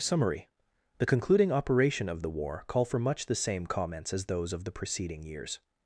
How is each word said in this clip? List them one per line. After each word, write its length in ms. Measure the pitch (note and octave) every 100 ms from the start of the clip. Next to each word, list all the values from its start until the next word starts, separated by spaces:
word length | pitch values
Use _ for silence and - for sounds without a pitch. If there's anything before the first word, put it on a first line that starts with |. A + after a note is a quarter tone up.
Summary. 480 | - E3+ G#2 D2 - _ _ _ _ _
The 80 |
concluding 460 | B2 B2+ - G3 G3
operation 580 | C#3 - B2+ C#3 - F#2+
of 120 | E2+
the 80 | E2
war 340 | D#2 D2 D#2+ -
call 180 | B2
for 140 | B2 B2+
much 260 | B2 D3
the 100 | -
same 300 | A#2 - F#2+
comments 480 | F2 - E2+ D#2+ -
as 120 | -
those 260 | - F2+ E2+
of 120 | E2+
the 60 | F#2
preceding 520 | - F#2+ - F2 D#2
years. 360 | D#2 D2+ B1 - _ _